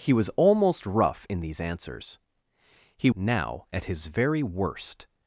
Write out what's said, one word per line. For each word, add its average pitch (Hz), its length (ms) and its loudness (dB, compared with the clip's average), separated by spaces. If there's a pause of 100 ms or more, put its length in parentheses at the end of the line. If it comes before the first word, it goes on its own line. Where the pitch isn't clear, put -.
He 139 120 2
was 110 160 4
almost 196 580 4
rough 95 400 2
in 90 140 -2
these 78 180 -6
answers. - 600 -8 (800)
He 131 160 2
now 92 560 -2
at 92 140 -4
his 80 220 -6
very 135 360 0
worst. 92 680 -4 (180)